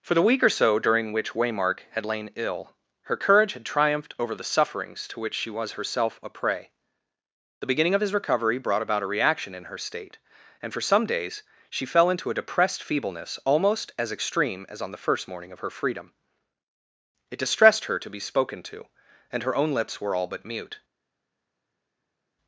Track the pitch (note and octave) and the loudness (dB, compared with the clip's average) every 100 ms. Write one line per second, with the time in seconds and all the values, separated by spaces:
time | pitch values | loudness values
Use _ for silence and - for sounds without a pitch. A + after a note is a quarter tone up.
0 | - E3 G3 B3+ A#3 - A#2+ G#2+ A2+ A2+ | 2 4 6 6 4 6 4 6 4 2
1 | A2 A2 A2 A2+ A#2+ G#2+ F#2 F#2 - A2+ | 2 -2 -2 0 0 2 0 0 -6 -6
2 | G#2 A2 G#2+ - A2 F2 F2 _ _ _ | -4 -6 -6 -6 -4 -4 -8 _ _ _
3 | - A#2+ - G3+ G#3+ - A2+ D3 D3 D3+ | -6 -2 6 6 6 -2 -4 2 2 2
4 | - - A#2 G2+ - - D3 G2 F#2 F#2 | -6 -6 -4 -4 0 2 2 -2 -8 -10
5 | - - A2 - A#2 A2 A2 - G#2 B2+ | -12 -6 -6 -4 -6 -4 -6 -6 -4 0
6 | A2+ - G#2+ - A2+ F#2+ - _ _ _ | 0 -2 -14 -2 -2 -2 -6 _ _ _
7 | _ _ _ _ _ _ A#2+ C3 E3 G3 | _ _ _ _ _ _ -2 0 2 2
8 | G3+ G3+ - A#2+ A2+ B2 B2 G2+ G#2+ G#2 | 0 -2 0 2 2 0 0 0 0 -2
9 | G2 G#2 C3 D#3+ - F#2 E2+ F#2+ - F2 | 0 0 0 0 -6 -12 -12 -10 -8 -8
10 | F2+ - _ - - _ A#2 A#2 - G3+ | -10 -18 _ -20 -20 _ -8 -6 2 4
11 | A3+ F2+ F2 - _ _ _ - C3 E3+ | 4 -2 -2 -10 _ _ _ -8 2 4
12 | F3 F3+ B2+ A2 - - F3+ - - D3 | 4 2 0 -2 0 2 2 0 -4 -2
13 | G#2+ F2 E2 - - D3 G3 G#3+ - - | -2 -6 -10 -4 2 4 4 0 -6 -6
14 | A#2 G#2+ - E3+ C#3 F#2+ F#2+ G#2 G2 F#2+ | -4 -4 -4 0 -2 -2 -10 -8 -8 -4
15 | - C3 - F2+ F2 F#2 G2 - C3+ G2 | -2 -2 -2 -10 -10 -8 -8 -2 -2 -2
16 | F2+ _ _ _ _ _ _ _ _ _ | -6 _ _ _ _ _ _ _ _ _
17 | _ _ _ A#2+ C3 - A3 G#3 - F#2 | _ _ _ -6 -4 8 8 8 -4 -4
18 | G#2+ G2+ - C#3 C3 F#2+ - F2+ - _ | -4 -10 -2 -2 -2 -6 -12 -14 -16 _
19 | _ _ _ B2 A#2+ B2 D#3 C3 A2 - | _ _ _ -4 -2 0 0 0 -2 -4
20 | G#2 F#2 F2+ F#2+ A2 A2+ F2+ - _ _ | -2 -2 -2 -6 -8 -10 -10 -16 _ _
21 | _ _ _ _ _ _ _ _ _ _ | _ _ _ _ _ _ _ _ _ _
22 | _ _ _ _ | _ _ _ _